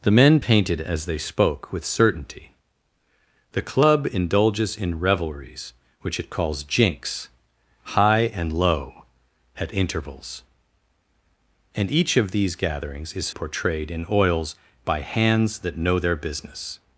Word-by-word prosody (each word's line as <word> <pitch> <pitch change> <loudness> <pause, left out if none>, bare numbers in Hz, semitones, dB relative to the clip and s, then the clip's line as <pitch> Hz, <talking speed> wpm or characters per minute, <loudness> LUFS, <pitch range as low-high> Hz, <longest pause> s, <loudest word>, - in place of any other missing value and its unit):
The 105 - +3
men 140 +8 +8
painted 105 - +2
as 80 -1 -4
they 80 -3 -3
spoke 80 - -1
with - - -6
certainty. - - 0 1.0
The - - -2
club 150 +1 +4
indulges 105 +2 +1
in 90 -6 -4
revelries 80 -10 -2 0.3
which - - -4
it - - -8
calls 75 -3 -3
"jinks" 75 - 0 0.5
high 110 +3 +3
and 85 -4 -4
low, 80 -6 -1 0.5
at - - -6
intervals 95 -3 -5 1.3
and 105 0 -1
each 160 -1 +2
of 105 -6 +2
these 95 -4 0
gatherings 75 -3 -5
is - - -3
portrayed 80 -1 -4
in 85 0 -6
oils 85 -6 +2 0.3
by - - -1
hands 110 -1 +1
that 90 -4 -6
know 90 +2 +1
their 85 -1 0
business. 75 - -8
90 Hz, 130 wpm, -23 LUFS, 80-110 Hz, 1.3 s, men